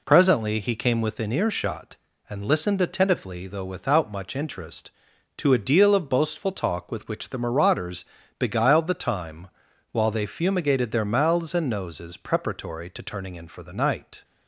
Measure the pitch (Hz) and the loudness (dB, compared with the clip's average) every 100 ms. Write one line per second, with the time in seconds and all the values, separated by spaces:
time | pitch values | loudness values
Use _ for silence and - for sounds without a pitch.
0 | - 151 185 131 110 107 101 113 127 117 | 6 6 8 2 2 -2 -2 0 0 2
1 | 110 - 107 131 214 - 98 80 - - | 0 -2 -2 0 0 -2 -4 -4 -12 -20
2 | _ _ _ 101 101 151 208 196 180 - | _ _ _ -6 0 0 2 0 -2 0
3 | 196 180 92 90 92 98 95 92 - 151 | 2 2 -2 -8 -6 -6 -6 -4 2 2
4 | 104 101 95 131 156 - 82 - - _ | 2 -6 -6 -6 -6 -8 -10 -12 -16 _
5 | _ _ _ - 143 123 95 160 202 196 | _ _ _ -2 2 2 4 4 6 4
6 | 151 127 151 - 196 190 104 87 - 110 | 2 2 2 -2 -4 -2 -2 -2 -4 -8
7 | - 107 - 120 120 127 185 139 90 90 | -6 -8 -6 -4 0 2 2 2 -2 -8
8 | - - _ _ 117 110 120 156 165 180 | -12 -20 _ _ -2 2 6 4 2 -2
9 | - 101 82 80 95 _ _ _ _ 117 | -2 -2 -6 -10 -16 _ _ _ _ 2
10 | 110 107 104 - 175 190 143 135 120 113 | 2 2 -4 -2 0 0 2 2 2 0
11 | 104 113 156 175 165 175 151 104 90 82 | 0 2 2 0 0 -2 0 -2 -4 -8
12 | 85 87 - 170 - 98 90 80 87 - | -12 -12 -2 -2 -2 -6 -8 -8 -10 -10
13 | - 101 95 87 85 - 87 92 143 92 | -8 -8 -8 -10 -12 -14 -10 -2 -2 -2
14 | - - _ _ | -10 -20 _ _